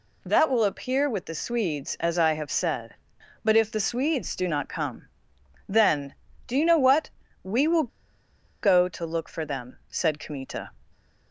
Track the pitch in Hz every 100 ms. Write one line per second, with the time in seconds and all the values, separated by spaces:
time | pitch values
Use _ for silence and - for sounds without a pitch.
0 | _ _ 180 214 311 247 208 190 - 262
1 | 285 214 - 160 - 240 190 147 135 -
2 | 170 170 160 156 147 - 175 131 113 -
3 | _ _ - - 220 220 220 214 - 240
4 | 294 302 - - 185 151 - - 147 117
5 | - _ _ _ _ - - 208 202 147
6 | 139 - - - - 262 330 330 254 285
7 | - - _ _ 185 226 302 330 269 _
8 | _ _ _ _ _ _ 208 180 180 -
9 | 165 165 160 - 151 135 123 - _ -
10 | 165 151 - 143 131 117 98 - - _
11 | _ _ _